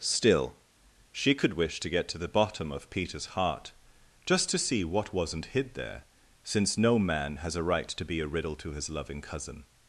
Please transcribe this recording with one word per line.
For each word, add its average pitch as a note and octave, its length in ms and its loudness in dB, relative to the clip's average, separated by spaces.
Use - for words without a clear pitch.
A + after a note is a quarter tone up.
Still, D2+ 520 4
she - 240 4
could C#3 180 2
wish D#2+ 260 0
to - 100 -4
get E2 180 0
to - 100 -8
the E2 100 -6
bottom G#2 440 2
of C#2+ 180 -8
Peter's - 480 -6
heart, E2+ 340 -2
just F#3 240 2
to F#3 80 0
see A#2+ 260 0
what F#2 300 -2
wasn't E2 400 -2
hid B2+ 220 -2
there, A1+ 300 -8
since - 320 0
no A#2 220 6
man D2+ 400 0
has D#2+ 220 -4
a E2 60 0
right E2 260 0
to - 160 -6
be D#2+ 160 -2
a D2+ 60 -2
riddle D#2 280 -2
to D#2+ 160 -8
his D2 180 -6
loving D2 300 -6
cousin. C#2+ 460 -10